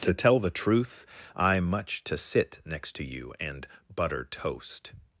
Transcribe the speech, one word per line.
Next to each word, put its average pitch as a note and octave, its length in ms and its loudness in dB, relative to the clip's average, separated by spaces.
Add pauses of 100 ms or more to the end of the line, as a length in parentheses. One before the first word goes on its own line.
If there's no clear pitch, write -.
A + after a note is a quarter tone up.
To F2 140 4
tell B2+ 240 6
the G2+ 100 0
truth, A#2 560 0 (300)
I F#2+ 240 4
much F#2 460 -2
to D#2 120 -2
sit - 480 2
next D#2 300 -8
to D#2+ 80 -6
you C2 360 -10
and C#2+ 280 -8 (280)
butter D2 300 -2
toast." - 680 -8 (280)